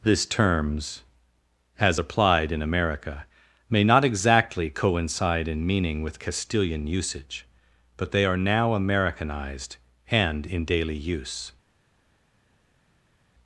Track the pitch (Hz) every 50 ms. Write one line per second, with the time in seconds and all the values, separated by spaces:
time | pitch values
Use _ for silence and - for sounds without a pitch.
0 | - 110 101 90 - - - - 110 95 87 80 76 73 76 76 73 - - -
1 | _ _ _ _ _ _ _ _ _ _ _ _ _ _ _ - 107 95 85 85
2 | 78 - - - 104 95 87 82 78 78 82 76 76 78 85 90 87 82 76 71
3 | - 78 71 71 - _ _ _ _ _ _ _ _ _ 117 104 104 110 117 135
4 | 143 135 110 95 92 117 117 113 113 - - 90 85 78 - - - 101 87 85
5 | 82 78 - - 95 90 85 82 80 80 80 78 82 85 98 98 90 82 76 78
6 | 78 76 - - - 90 85 - - _ - 107 98 85 80 76 73 76 87 95
7 | 85 - - 71 69 _ - - - _ _ _ _ _ _ _ _ _ _ -
8 | 95 - - 101 101 95 92 92 95 98 104 113 117 117 113 101 95 98 98 98
9 | 95 87 80 - 85 76 73 73 69 69 69 65 - - - _ _ _ _ _
10 | _ - 120 113 98 82 76 76 73 78 92 85 82 80 90 82 82 80 78 76
11 | 76 85 87 73 67 - - - - - _ _ _ _ _ _ _ _ _ _
12 | _ _ _ _ _ _ _ _ _ _ _ _ _ _ _ _ _ _ _ _
13 | _ _ _ _ _ _ _ _ _